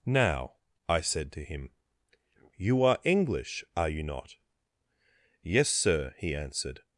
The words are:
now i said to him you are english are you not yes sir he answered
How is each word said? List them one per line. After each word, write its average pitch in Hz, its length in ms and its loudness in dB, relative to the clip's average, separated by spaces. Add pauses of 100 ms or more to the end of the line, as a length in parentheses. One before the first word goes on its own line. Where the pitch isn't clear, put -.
now 101 520 0 (320)
i 85 120 4
said 76 320 -4
to 78 100 -10
him 71 300 -10 (840)
you 123 260 2
are 127 200 4
english 151 600 0 (120)
are 82 140 0
you 78 140 -4
not 73 320 -8 (1040)
yes 120 280 2
sir 73 480 0
he 80 180 -4
answered 69 460 -8 (160)